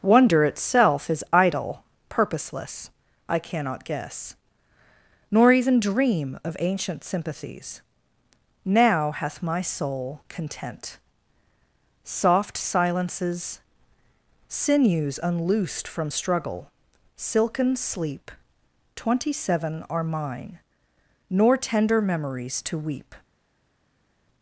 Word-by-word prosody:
Wonder 205 -6 +8
itself 150 - +3
is 155 - -2
idle, 175 -4 +3 0.3
purposeless; - - -3 0.4
I 165 - +2
cannot 150 -6 -6
guess - - -7 1.0
Nor 235 +4 +8
even 255 0 +4
dream 200 - 0
of 165 +1 -6
ancient 180 -2 -3
sympathies. 165 -5 -8 0.8
Now 195 -7 +4
hath 150 +3 -6
my 170 +1 -1
soul 140 -4 -5
content. 160 -4 -9 1.1
Soft 185 +3 +2
silences, 175 -1 -1 0.9
Sinews 185 - +2
unloosed 175 +2 -1
from 160 -3 -5
struggle, 175 +4 -3 0.5
silken 245 +4 +1
sleep, 165 - -5 0.6
twenty 275 +6 -1
seven 160 -3 -2
Are 165 0 -2
mine; 155 +3 -6 0.7
nor 220 +7 +5
tender 225 -3 +2
memories 140 -9 -3
to 165 - -4
weep. 155 -3 -8
175 Hz, 90 wpm, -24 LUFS, 155-220 Hz, 1.1 s, Wonder